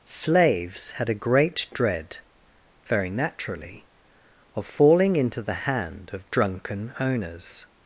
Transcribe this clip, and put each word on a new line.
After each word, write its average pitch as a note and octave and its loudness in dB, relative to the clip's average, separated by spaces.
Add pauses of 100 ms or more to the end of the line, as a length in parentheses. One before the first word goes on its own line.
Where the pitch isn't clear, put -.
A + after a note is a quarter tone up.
Slaves B2+ 2
had A#2 -4
a A2+ 0
great C3 2
dread, F2 -2 (680)
very G2 0
naturally, F#2+ -8 (680)
of G#2 -4
falling F3 6
into B2+ 0
the G#2 -4
hand F#2 -4
of F#2+ -12
drunken G2+ -2
owners. G#2 -4 (200)